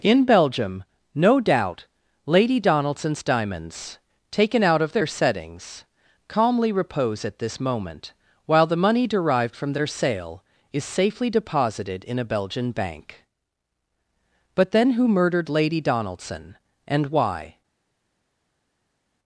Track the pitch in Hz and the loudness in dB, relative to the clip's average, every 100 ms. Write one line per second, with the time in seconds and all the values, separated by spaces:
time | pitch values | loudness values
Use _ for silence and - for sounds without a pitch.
0 | 190 262 254 208 147 123 101 95 - _ | 4 4 6 6 4 0 -6 -6 -14 _
1 | _ 139 180 277 202 131 95 87 - _ | _ 2 4 4 4 2 0 -6 -20 _
2 | _ _ - 175 233 254 190 151 143 143 | _ _ 2 2 4 2 2 2 0 -4
3 | 156 151 - 123 104 87 82 - - - | -4 -4 0 0 -2 -6 -10 -14 -16 -18
4 | _ _ _ - 214 247 185 156 156 233 | _ _ _ 0 2 4 4 2 0 -2
5 | 156 - 143 95 80 87 - - _ _ | -4 0 0 0 -10 -16 -18 -20 _ _
6 | _ _ _ 202 233 247 226 190 180 151 | _ _ _ 0 0 2 0 -2 -4 -2
7 | 123 107 110 - 113 - 131 120 90 78 | -2 -2 -8 -6 -8 -4 -4 -4 -6 -12
8 | - _ _ _ - 156 160 170 190 233 | -18 _ _ _ 0 2 4 2 2 2
9 | 247 208 165 123 120 - 143 143 147 - | 0 0 0 0 0 -4 -6 -4 -6 -2
10 | 151 98 85 85 _ _ _ 143 - - | -4 -4 -8 -14 _ _ _ -8 -6 -2
11 | 196 - 247 220 - 151 120 107 98 92 | -2 -2 -2 -2 -2 -2 -2 -4 -8 -8
12 | - 123 113 110 98 127 123 113 92 76 | -6 -6 -2 -4 -4 -4 -4 -4 -6 -6
13 | - - _ _ _ _ _ _ _ _ | -18 -20 _ _ _ _ _ _ _ _
14 | _ _ _ _ _ - 185 220 254 233 | _ _ _ _ _ 0 4 4 4 4
15 | 247 190 180 175 156 151 156 160 147 120 | 4 4 4 2 0 0 0 0 0 0
16 | 104 90 - 80 78 - _ _ - 147 | -2 -8 -10 -12 -12 -20 _ _ -4 -2
17 | 143 151 110 85 78 _ _ _ _ _ | 0 0 0 -2 -10 _ _ _ _ _
18 | _ _ _ _ _ _ _ _ _ _ | _ _ _ _ _ _ _ _ _ _
19 | _ _ | _ _